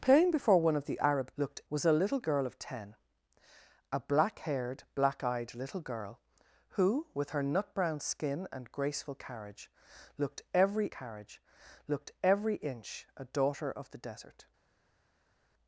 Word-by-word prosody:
Playing 300 +7 +8
before 250 - +6
one 165 -2 +4
of 145 -1 -1
the - - -3
Arab 140 -3 +2
looked 145 -1 -3
was 150 0 -1
a 165 - +8
little 195 - +3
girl 145 - +1
of - - -11
ten, 105 -4 -9 1.0
a - - 0
black 155 +8 +2
haired, 130 -3 -3
black 140 0 +2
eyed 120 -1 -2
little 135 +9 -6
girl 115 - -7 0.5
who, 220 - +3
with 145 0 -3
her 145 -2 0
nut 180 +9 0
brown 165 -5 +1
skin 150 +5 -2
and 125 -3 -10
graceful 140 0 -3
carriage 110 -7 -11 0.5
looked 145 -1 -3
every 200 +3 +5
carriage 110 - -12 0.5
looked 145 -1 -3
every 205 +3 +4
inch 125 - -7
a 135 - -9
daughter 140 +2 0
of - - -9
the - - -13
desert. - - -13
145 Hz, 155 wpm, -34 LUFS, 130-185 Hz, 1.0 s, Playing